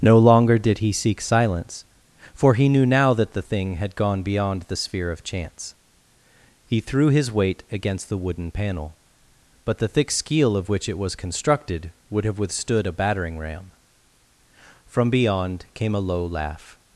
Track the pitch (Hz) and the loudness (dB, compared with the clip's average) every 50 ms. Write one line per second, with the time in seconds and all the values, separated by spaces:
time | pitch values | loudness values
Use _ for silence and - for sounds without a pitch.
0 | - 110 113 113 113 117 117 113 120 117 117 110 104 113 101 - 110 107 98 - | 8 8 8 10 10 10 8 8 6 4 4 4 4 2 0 2 0 -2 -2 0
1 | - 113 101 - - - 113 113 120 110 90 85 - - - - - _ _ _ | 0 -2 -2 -2 -2 0 2 2 2 2 -2 -4 -6 -10 -14 -18 -20 _ _ _
2 | _ _ _ _ - - - - 147 135 120 110 139 139 139 135 131 123 131 135 | _ _ _ _ -20 -20 -6 2 4 4 4 4 4 4 4 4 4 4 4 4
3 | 139 131 123 110 110 - - 101 90 - 110 101 95 95 92 80 104 98 - - | 4 2 2 2 0 -2 -2 -8 -6 -4 -4 -2 -2 -4 -4 -4 -6 -6 -4 -2
4 | 107 101 98 95 92 101 101 104 101 98 95 92 87 - 95 - - - - 95 | -2 0 0 -2 -2 -2 -2 -2 -2 -2 -4 -6 -6 -8 -6 -6 -6 -6 -6 -4
5 | 87 87 82 - - - - 92 82 71 _ - - - - _ _ _ _ _ | -4 -4 -6 -8 -10 -10 -8 -8 -8 -8 _ -16 -18 -18 -18 _ _ _ _ _
6 | _ _ _ _ _ _ _ _ _ _ _ _ _ _ 120 113 - - - 135 | _ _ _ _ _ _ _ _ _ _ _ _ _ _ -4 -4 -4 -2 0 2
7 | 147 151 135 151 139 120 107 107 98 95 95 - - _ - 101 - 104 98 95 | 2 4 2 2 0 0 0 0 0 0 -2 -6 -10 _ -10 -6 -4 -4 -4 -4
8 | - - 107 95 92 92 85 85 87 82 - 101 104 101 92 82 76 78 80 _ | -6 -6 -6 -4 -4 -4 -6 -6 -8 -8 -6 -6 -6 -4 -6 -6 -8 -10 -14 _
9 | _ _ _ _ _ _ _ _ _ _ _ _ _ - 110 - 117 104 - 151 | _ _ _ _ _ _ _ _ _ _ _ _ _ -6 -2 -2 -4 0 0 0
10 | 147 - - - - - 151 156 147 117 101 98 92 - 104 92 - - 92 90 | 0 0 -4 -6 -4 -2 0 2 2 2 2 0 -2 -2 -4 -2 -2 -6 -6 -4
11 | 98 90 - - - 90 85 - - 147 147 143 - - 90 80 82 82 - _ | -6 -6 -6 -8 -10 -8 -8 -4 0 0 0 0 -2 -8 -8 -8 -8 -12 -18 _
12 | _ _ 107 107 101 107 98 101 104 92 - - - - 117 110 98 95 82 - | _ _ -4 -2 -2 -2 -4 -4 -4 -4 -6 -8 -4 -2 -2 -2 -2 -2 -4 -2
13 | 98 104 104 98 87 82 80 80 78 78 78 85 95 92 _ _ _ _ _ _ | -2 -2 -2 -2 -4 -6 -8 -8 -10 -10 -10 -12 -14 -20 _ _ _ _ _ _
14 | _ _ _ _ _ _ _ _ _ _ _ _ - - - _ _ _ - 127 | _ _ _ _ _ _ _ _ _ _ _ _ -20 -20 -20 _ _ _ -2 0
15 | 120 120 123 127 123 107 98 95 92 92 92 90 - _ _ - 113 110 104 101 | 0 2 2 2 2 2 0 0 -2 -4 -6 -8 -12 _ _ -6 -4 -2 -2 -2
16 | 98 92 90 87 87 85 85 78 76 76 76 - - - - _ _ _ _ | -2 -2 -2 -2 -4 -4 -4 -6 -6 -6 -8 -12 -18 -20 -20 _ _ _ _